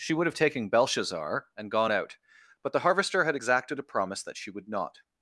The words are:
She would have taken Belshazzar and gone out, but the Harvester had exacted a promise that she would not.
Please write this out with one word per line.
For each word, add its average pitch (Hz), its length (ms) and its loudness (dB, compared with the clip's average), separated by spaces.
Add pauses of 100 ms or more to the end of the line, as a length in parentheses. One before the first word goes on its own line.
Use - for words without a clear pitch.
She 156 140 -2
would 170 100 0
have 165 100 -2
taken 131 340 0
Belshazzar 101 760 2 (100)
and 107 140 -12
gone 110 220 2
out, 98 260 0 (460)
but 139 100 -4
the 143 80 2
Harvester 185 440 2
had 151 120 2
exacted 127 460 0
a 131 40 -12
promise 98 380 -2
that - 160 -12
she - 140 -12
would 98 160 -12
not. 98 320 -6 (220)